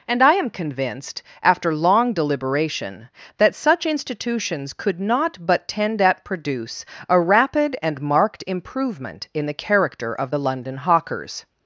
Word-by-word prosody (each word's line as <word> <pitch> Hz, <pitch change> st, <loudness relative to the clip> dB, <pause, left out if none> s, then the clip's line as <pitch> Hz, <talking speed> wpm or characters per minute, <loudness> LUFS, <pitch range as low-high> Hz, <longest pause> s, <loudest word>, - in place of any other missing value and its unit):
And 240 Hz, +2 st, +3 dB
I 285 Hz, +3 st, +9 dB
am 365 Hz, -9 st, 0 dB
convinced, 135 Hz, -, -6 dB, 0.2 s
after 170 Hz, -3 st, +3 dB
long 200 Hz, +10 st, +4 dB
deliberation, 140 Hz, -, -2 dB, 0.3 s
that 215 Hz, -, +5 dB
such 330 Hz, +2 st, +2 dB
institutions 235 Hz, -, -3 dB
could 190 Hz, -4 st, -3 dB
not 245 Hz, +11 st, 0 dB
but 175 Hz, +1 st, 0 dB
tend 215 Hz, 0 st, -2 dB
at 185 Hz, -1 st, +3 dB
produce 145 Hz, -, -6 dB, 0.2 s
a 180 Hz, 0 st, +5 dB
rapid 255 Hz, -, +3 dB
and 155 Hz, -4 st, -3 dB
marked 150 Hz, +9 st, +1 dB
improvement 190 Hz, -, -6 dB
in 150 Hz, -2 st, -3 dB
the 150 Hz, -, -4 dB
character 150 Hz, -, 0 dB
of 135 Hz, 0 st, -5 dB
the 145 Hz, -, -2 dB
London 130 Hz, -1 st, -4 dB
Hawkers. 165 Hz, +3 st, -1 dB
175 Hz, 145 wpm, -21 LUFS, 145-225 Hz, 0.3 s, I